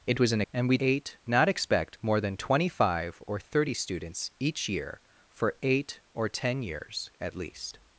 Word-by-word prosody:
It 125 +1 +1
was 120 -2 +6
an 110 -2 +2
and 125 0 +1
we 130 0 +6
eight 135 +2 +1
not 120 +10 +6
expect 195 - +1
more 110 -1 +3
than 100 -2 -3
twenty 140 - +3
five 85 - 0
or 105 0 -4
thirty 150 -4 +1
students 85 -5 -4
each 150 +2 -1
year 100 -3 -4 0.3
for - - -1
eight 135 +2 +1
or 110 -1 -1
ten 125 +5 -1
years 115 - -6
at - - -6
least. - - -8
125 Hz, 180 wpm, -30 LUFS, 105-135 Hz, 0.3 s, was